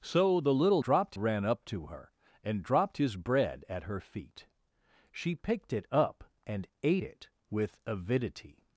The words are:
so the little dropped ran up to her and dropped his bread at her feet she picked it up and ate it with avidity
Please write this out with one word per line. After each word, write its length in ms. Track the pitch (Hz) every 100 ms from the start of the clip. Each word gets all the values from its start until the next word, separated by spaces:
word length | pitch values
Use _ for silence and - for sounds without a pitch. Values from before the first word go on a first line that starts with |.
so 400 | - 170 190 180
the 120 | 143
little 280 | 135 185 185
dropped 360 | 123 156 202 98
ran 260 | 110 107
up 200 | 101 117 -
to 200 | 98 73
her 260 | 71 - _ _ _
and 180 | 104 104
dropped 360 | 87 135 190 -
his 180 | 143 98
bread 480 | 87 131 95 65 -
at 160 | 92
her 160 | 92 98
feet 460 | - 107 71 - - _ _ _ _ _ _
she 240 | - 175
picked 380 | 175 - 220 -
it 160 | 110 -
up 400 | 139 127 - - _ -
and 220 | 104 92 _
ate 200 | 147 185
it 280 | - - - _ _
with 320 | 107 104 _ -
avidity 800 | 104 90 127 113 - - - _